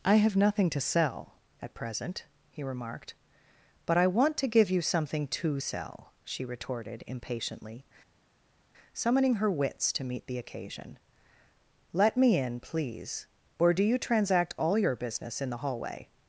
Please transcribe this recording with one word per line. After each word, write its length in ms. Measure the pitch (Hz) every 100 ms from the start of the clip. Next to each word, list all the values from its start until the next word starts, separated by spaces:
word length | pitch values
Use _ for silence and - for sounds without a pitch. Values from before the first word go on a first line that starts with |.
"I 120 | -
have 200 | 214 214
nothing 360 | 196 202 202 180
to 100 | 147
sell, 540 | - 170 147 87 80 _ _ _
at 140 | 123
present," 500 | - 117 110 117 185 - _ _
he 140 | -
remarked. 500 | 135 127 117 147 - - _ _ _ _ _ _
"But 140 | - 170
I 80 | 185
want 280 | 185 294 -
to 100 | 254
give 240 | 226 185
you 100 | 180
something 460 | - 170 151 151 147
to 320 | - 160 139
sell," 560 | - 87 80 - - _
she 220 | - -
retorted 580 | 127 123 - 123 110 113
impatiently, 800 | - 127 - 117 - 110 110 117 - - _ _ _ _ _ _ _ - _
summoning 420 | - 226 262 262 214
her 140 | 208
wits 420 | 156 139 - -
to 100 | -
meet 240 | 127 123 -
the 100 | 123
occasion. 640 | - 107 101 - - - _ _ _ _ _ _ _ _ _
"Let 240 | 170 214 247
me 220 | 254 170
in, 220 | 127 120
please. 680 | - 160 139 92 - - - _ _ -
Or 160 | 175
do 80 | 175
you 160 | 208 247
transact 560 | - 226 202 185 175 -
all 180 | 156 214
your 160 | 180
business 480 | 120 120 - 123 -
in 80 | 131
the 80 | 120
hallway?" 500 | 139 120 - - - _